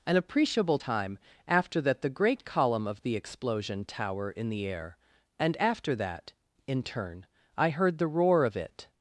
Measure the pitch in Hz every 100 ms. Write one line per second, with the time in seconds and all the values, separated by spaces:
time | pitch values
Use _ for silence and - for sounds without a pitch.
0 | - 180 - 285 302 - 175 143 - 113
1 | 98 98 _ _ - 175 - 170 139 127
2 | 143 131 208 254 - 165 127 113 107 104
3 | 123 110 - - 127 110 101 98 101 -
4 | 104 98 101 - 113 107 98 87 82 -
5 | _ _ _ - 160 160 220 240 - 117
6 | 95 82 - _ _ _ - 131 - -
7 | 92 87 - _ _ - 160 147 185 160
8 | 165 160 180 175 123 98 80 - - _